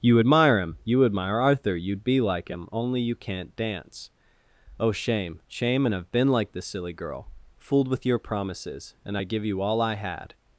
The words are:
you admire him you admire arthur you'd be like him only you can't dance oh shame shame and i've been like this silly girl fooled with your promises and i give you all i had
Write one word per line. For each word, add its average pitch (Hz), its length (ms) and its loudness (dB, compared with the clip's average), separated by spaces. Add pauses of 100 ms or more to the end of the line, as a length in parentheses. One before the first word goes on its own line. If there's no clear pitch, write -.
you 120 160 8
admire 135 420 6
him 85 260 -4
you 123 180 4
admire 101 360 0
arthur 131 360 2
you'd 98 300 -4
be 131 160 2
like 92 260 -2
him 87 240 -10
only 123 300 -2
you 120 140 -2
can't 92 420 -10
dance 110 520 -8 (720)
oh 110 140 2
shame 98 560 -4
shame 127 360 0
and 113 80 2
i've 90 180 -6
been 127 180 2
like 117 240 0
this 92 140 -8
silly 87 280 -8
girl 71 380 -10 (260)
fooled 139 300 2
with 127 180 -2
your 123 140 2
promises 92 760 -6 (100)
and 101 140 -4
i 98 80 -2
give 104 220 -4
you 98 160 -2
all 110 200 0
i 113 140 0
had 98 400 -10 (240)